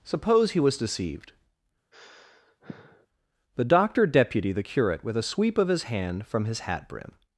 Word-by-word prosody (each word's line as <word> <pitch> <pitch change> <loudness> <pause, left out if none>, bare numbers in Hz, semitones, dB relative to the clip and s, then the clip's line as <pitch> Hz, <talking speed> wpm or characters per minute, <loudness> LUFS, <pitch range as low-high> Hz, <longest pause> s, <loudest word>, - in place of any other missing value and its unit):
Suppose 225 -1 +2
he 185 - 0
was 140 -2 +2
deceived. 95 -9 -6 2.2
The 125 - -1
Doctor 205 - +4
deputy 130 - +2
the 100 +1 -4
Curate - - -1
with 115 0 -5
a 115 - -1
sweep 215 - -1
of 200 -3 +3
his 180 -3 0
hand 95 -2 -6
from 110 -2 -3
his 115 +1 -5
hat - - -6
brim. - - -15
125 Hz, 155 wpm, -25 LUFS, -, 2.2 s, Doctor